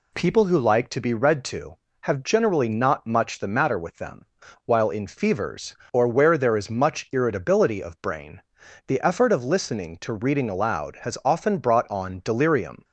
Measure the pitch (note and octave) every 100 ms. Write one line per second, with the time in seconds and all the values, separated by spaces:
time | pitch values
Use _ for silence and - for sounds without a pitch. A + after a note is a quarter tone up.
0 | _ - F3 A3+ G3 F3 A#2 G#2+ B2+ C3
1 | A#2+ A2+ C3+ D#3 - F2+ D2+ - _ _
2 | - D3 - A3 A3+ E3 A#2 A2 C3 C#3+
3 | - A#2 A2+ - G2+ A2+ D3+ G2+ E2 _
4 | D#2+ - _ _ - - - A2+ A2 G#2+
5 | G2 - G#3+ C#3+ D#2+ G#1 - _ - B2
6 | A#2+ A#2 D3+ D#3+ B2 A2 G2 A2+ D3+ -
7 | - C3 B2 G2 F2+ G3+ D#3 G2+ E2+ E2
8 | G2 D#2 D2 F#2+ _ _ - - - C3+
9 | E3+ - B3 E3+ B2 F#3+ - A2+ E2 E2+
10 | - A2 B2 C#3+ A#2+ F#2 A2 F2 D2 -
11 | B2 - C3+ E3 G#3+ G3 B2+ A#2 - G2+
12 | F#2 F#2 - A2+ D#3+ C#3 D#2+ A#1 _